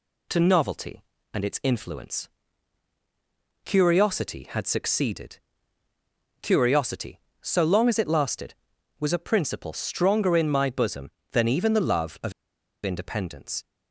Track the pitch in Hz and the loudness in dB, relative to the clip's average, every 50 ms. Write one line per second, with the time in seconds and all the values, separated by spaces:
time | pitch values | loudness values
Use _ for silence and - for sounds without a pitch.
0 | _ _ _ _ _ _ - 170 165 185 190 170 135 107 85 - - - - - | _ _ _ _ _ _ 0 2 4 6 4 4 2 0 -4 -6 -8 -12 -12 -12
1 | _ _ _ _ _ _ - 107 95 101 - - - 135 123 113 - 92 80 65 | _ _ _ _ _ _ -4 -2 -2 -2 -4 -2 0 0 0 0 -2 -8 -10 -10
2 | 52 - - - - _ _ _ _ _ _ _ _ _ _ _ _ _ _ _ | -10 -10 -10 -10 -10 _ _ _ _ _ _ _ _ _ _ _ _ _ _ _
3 | _ _ _ _ _ _ _ _ _ _ _ _ _ - - 190 180 175 170 180 | _ _ _ _ _ _ _ _ _ _ _ _ _ 0 2 4 4 6 6 4
4 | 208 202 - - 104 - - 67 - - - 110 - - - 113 - - - - | 2 2 0 -4 -6 -6 -6 -12 -12 -6 -6 -6 -4 -2 -4 -4 -2 -4 -2 -2
5 | 147 117 95 - - 58 - _ _ _ _ _ _ _ _ _ _ _ _ _ | -2 -2 -2 -6 -12 -16 -18 _ _ _ _ _ _ _ _ _ _ _ _ _
6 | _ _ _ _ _ _ _ _ - - 196 151 123 123 135 147 135 - - - | _ _ _ _ _ _ _ _ 0 2 4 4 4 4 4 2 0 0 -8 -8
7 | - 65 - _ _ _ _ _ - - - 180 165 160 185 214 240 247 214 - | -10 -14 -14 _ _ _ _ _ -10 -2 0 0 2 4 4 4 4 4 2 2
8 | 185 139 165 156 143 131 - - - - - _ _ _ _ _ _ _ _ _ | 0 2 2 0 0 0 -4 -8 -10 -14 -14 _ _ _ _ _ _ _ _ _
9 | 147 147 165 165 _ - 226 202 151 - - - - 80 78 - - - - - | -2 -2 -2 -2 _ 0 0 0 2 0 -6 -6 -6 -8 -8 -8 -10 -8 -4 0
10 | 175 190 208 220 196 185 170 165 160 151 147 139 139 135 127 - 120 104 - 71 | 2 2 4 4 2 2 2 2 2 2 2 0 0 0 0 0 0 0 -2 -8
11 | 69 - _ _ _ _ - 120 113 117 127 170 180 220 220 214 170 117 92 82 | -12 -14 _ _ _ _ 0 2 2 2 2 2 2 2 2 2 2 2 2 0
12 | 82 80 - - - 101 - _ _ _ _ _ _ _ _ _ - 95 90 85 | 0 -4 -8 -8 -10 -10 -10 _ _ _ _ _ _ _ _ _ -4 -4 -4 -4
13 | - - - 110 95 82 - 69 - - - - - _ _ _ _ _ | -6 -6 -4 -4 -4 -4 -8 -12 -12 -10 -10 -10 -10 _ _ _ _ _